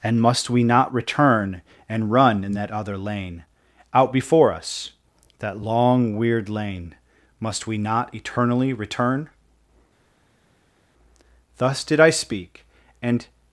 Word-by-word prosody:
And 115 0 +1
must 120 +2 +3
we 120 0 +3
not 120 +3 +4
return 115 - +2 0.3
and 110 -1 -3
run 125 -5 +5
in 100 +1 -6
that 105 +1 -5
other 105 -1 -6
lane 95 -4 -8 0.5
out 130 0 +4
before 145 +5 +4
us, - - -8 0.5
that 105 0 -8
long 120 0 +2
weird 115 -2 -1
lane 95 -7 -8 0.4
must 110 -2 -5
we 110 -1 -4
not 110 +3 -2
eternally 120 +3 -1
return?" 125 +7 -3 2.3
Thus 130 +2 -1
did 155 0 +2
I 160 - +10
speak, 115 - -4 0.4
and 120 0 -1
115 Hz, 125 wpm, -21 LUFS, 105-125 Hz, 2.3 s, I